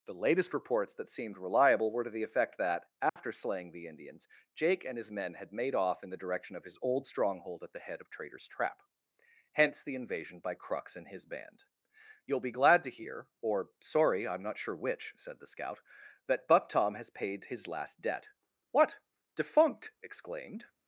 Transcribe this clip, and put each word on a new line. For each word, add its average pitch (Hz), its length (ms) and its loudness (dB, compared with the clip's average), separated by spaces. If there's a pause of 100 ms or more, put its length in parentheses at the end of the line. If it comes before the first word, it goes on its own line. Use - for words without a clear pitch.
The 104 100 -10
latest 151 400 2
reports 110 400 0
that - 140 -10
seemed 110 280 -8
reliable 110 540 4
were 120 120 -2
to 113 60 -4
the 110 140 -4
effect 113 340 -2
that, 87 280 0 (180)
after 139 280 -2
slaying 92 400 -6
the 85 140 -12
Indians, 73 420 -14 (280)
Jake 175 280 0
and 123 140 -6
his 107 140 -8
men 95 240 -4
had 92 180 -14
made 123 220 -2
off 92 280 2
in 95 60 -12
the 92 80 -6
direction 90 380 -4
of 85 80 -10
his - 180 -14
old 131 240 0
stronghold 92 560 -2
at 87 100 -12
the 87 80 -12
head - 220 -10
of - 80 -20
Traitor's - 380 -12
Trap. - 340 -4 (720)
Hence 147 300 2
the 143 100 -6
invasion 92 460 -6
by 90 160 -4
Crux - 400 -6
and 85 140 -12
his 92 180 -14
band. 62 380 -12 (600)
"You'll 131 140 0
be 123 100 -4
glad 143 340 6
to 127 80 -6
hear - 360 -12 (140)
or 104 380 0
sorry, 120 480 2
I'm 92 140 -4
not 101 160 -4
sure 104 180 -4
which" 104 420 -4
said - 240 -14
the 71 60 -16
scout, - 340 -8 (460)
"that 127 200 2
Buck 175 220 8
Tom 107 260 4
has 117 160 -12
paid 98 360 -4
his 110 200 -8
last 78 340 -8
debt." 80 280 -4 (420)
"What! - 300 6 (340)
defunct?" 254 560 4 (100)
exclaimed 87 680 -10 (200)